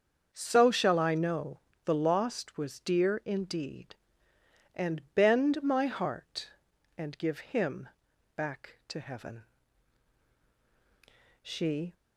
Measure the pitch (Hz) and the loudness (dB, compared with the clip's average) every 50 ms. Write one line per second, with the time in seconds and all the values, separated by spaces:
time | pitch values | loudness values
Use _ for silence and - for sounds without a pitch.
0 | _ _ _ _ _ _ _ - - - - 240 240 247 - - - 196 175 165 | _ _ _ _ _ _ _ -14 -10 4 6 6 6 8 6 4 4 4 4 4
1 | 160 165 160 160 165 170 170 151 147 143 139 - _ _ _ _ _ - 160 151 | 2 2 2 0 0 0 -2 -4 -6 -8 -12 -14 _ _ _ _ _ 0 0 2
2 | 151 160 170 190 220 240 - - - - _ - 147 135 - - _ - 180 175 | 4 2 2 2 0 -2 -6 -10 -14 -12 _ -8 -8 -8 -8 -10 _ 0 2 2
3 | 175 190 208 208 _ - 202 196 190 185 180 165 143 - - - - _ - _ | 2 2 0 -4 _ -6 -4 -4 -4 -4 -6 -6 -6 -8 -10 -16 -18 _ -20 _
4 | _ _ _ _ _ _ _ _ _ _ _ _ _ _ _ - 180 170 165 151 | _ _ _ _ _ _ _ _ _ _ _ _ _ _ _ -6 -4 -4 -4 -6
5 | - _ _ 202 202 214 233 247 269 294 285 302 285 277 262 262 269 269 - - | -8 _ _ 4 6 6 6 4 4 2 0 0 0 0 2 2 0 0 -2 -2
6 | 190 151 120 - _ _ _ - - - - _ _ _ _ _ _ _ _ - | -4 -4 -4 -6 _ _ _ -14 -14 -14 -20 _ _ _ _ _ _ _ _ -10
7 | 160 147 147 _ - 160 147 - - - - 247 185 139 127 123 131 - _ _ | -8 -8 -8 _ -2 -2 -2 -4 -12 -4 -2 -2 -2 -2 -4 -8 -14 -18 _ _
8 | _ _ _ _ _ _ _ - 151 151 131 _ - - - _ _ - - 165 | _ _ _ _ _ _ _ -6 -6 -6 -6 _ -18 -20 -20 _ _ -12 -12 -12
9 | 135 - 135 110 - - 113 117 110 _ _ _ _ _ _ _ _ _ _ _ | -10 -10 -12 -12 -12 -14 -14 -14 -20 _ _ _ _ _ _ _ _ _ _ _
10 | _ _ _ _ _ _ _ _ _ _ _ _ _ _ _ _ _ _ _ _ | _ _ _ _ _ _ _ _ _ _ _ _ _ _ _ _ _ _ _ _
11 | _ _ _ _ _ _ _ _ _ - - - 180 156 147 147 170 175 _ _ | _ _ _ _ _ _ _ _ _ -14 -6 -4 -2 -2 -2 -2 -4 -8 _ _
12 | _ _ _ | _ _ _